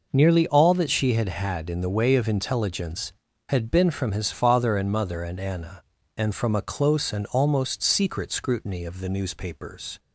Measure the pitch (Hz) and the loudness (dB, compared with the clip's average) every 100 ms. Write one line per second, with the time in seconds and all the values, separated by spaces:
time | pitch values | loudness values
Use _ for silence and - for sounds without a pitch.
0 | _ 135 156 170 165 143 165 180 156 - | _ 4 6 6 4 6 6 4 0 0
1 | 131 113 101 82 98 87 80 87 90 101 | 2 2 0 -2 -4 -4 -4 -2 0 2
2 | 120 131 113 104 - 123 104 87 85 82 | 2 2 2 -2 0 -2 -2 -4 -8 -8
3 | - _ _ _ - 131 113 170 185 - | -10 _ _ _ -2 -2 2 2 2 0
4 | 117 101 107 - 120 123 120 101 98 107 | -2 -2 -4 0 4 4 4 2 0 0
5 | 98 87 87 90 95 90 85 90 _ _ | -2 -4 -6 -6 -4 -6 -8 -14 _ _
6 | _ - 110 - 117 104 - - 147 151 | _ -4 -2 0 0 0 -2 0 2 2
7 | - 104 104 127 147 143 131 - - - | -2 -6 -2 0 2 2 -2 -2 -2 0
8 | 196 - 85 - - 120 101 92 85 92 | 0 -2 -6 -4 -2 -2 -2 -6 -6 -6
9 | 92 98 95 - 90 80 - 107 - - | -4 -2 -4 -4 -8 -8 -12 -12 -14 -14
10 | _ | _